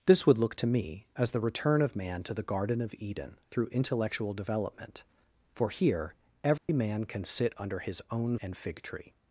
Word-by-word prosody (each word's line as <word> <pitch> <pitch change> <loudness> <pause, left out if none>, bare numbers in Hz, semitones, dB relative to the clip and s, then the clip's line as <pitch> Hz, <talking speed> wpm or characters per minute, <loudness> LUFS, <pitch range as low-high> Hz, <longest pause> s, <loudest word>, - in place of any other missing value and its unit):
This 185 -1 +10
would 140 -6 +8
look 115 -1 +1
to 120 - 0
me 105 -5 -1
as 120 -1 +3
the 120 - 0
return 150 +7 +3
of 145 -5 +1
man 90 -3 -5
to - - -3
the 110 - -4
garden 105 +4 -1
of 115 -3 -5
Eden 100 -2 -9
through 120 -2 0
intellectual 115 -4 0
development, 105 +1 -6 0.5
for - - 0
here - - 0 0.3
every 150 +3 +2
man 110 -5 0
can 100 -2 -7
sit 120 +7 +4
under 100 -1 -5
his 90 0 -2
own 115 +1 -1
and 95 -2 -8
fig - - -9
tree." - - -11
115 Hz, 195 wpm, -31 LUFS, 100-125 Hz, 0.5 s, This